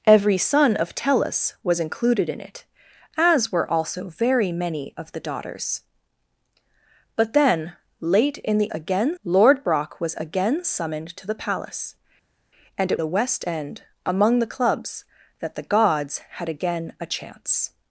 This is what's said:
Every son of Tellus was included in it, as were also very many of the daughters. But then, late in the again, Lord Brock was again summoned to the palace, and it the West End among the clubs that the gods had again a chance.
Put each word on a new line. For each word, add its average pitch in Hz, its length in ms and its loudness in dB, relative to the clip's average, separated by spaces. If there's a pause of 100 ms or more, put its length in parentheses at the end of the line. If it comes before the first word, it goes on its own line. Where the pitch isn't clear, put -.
Every 202 320 6
son 277 380 4
of - 180 -4
Tellus - 580 0 (100)
was 175 160 2
included 208 480 0
in - 140 -8
it, - 240 -16 (520)
as 320 340 2
were 175 180 0
also 165 400 -2
very 233 420 0
many 170 460 -4
of 156 140 -12
the 170 80 -8
daughters. - 600 -6 (1300)
But 220 180 0
then, 175 400 2 (260)
late 208 400 2
in 214 180 -2
the 214 140 0
again, 196 540 -2
Lord 208 400 6
Brock 156 380 -2
was 165 140 -4
again 196 500 -2
summoned 160 500 -6
to - 100 -16
the 208 80 -4
palace, - 640 -8 (800)
and 180 140 0
it 160 100 0
the 160 100 -2
West 196 400 -2
End 156 360 -6 (240)
among 208 320 4
the 226 160 -2
clubs - 480 -2 (380)
that 160 140 -6
the 151 80 -6
gods 156 560 2 (140)
had 165 180 -6
again 165 500 -4
a 170 60 -6
chance. - 680 -8 (180)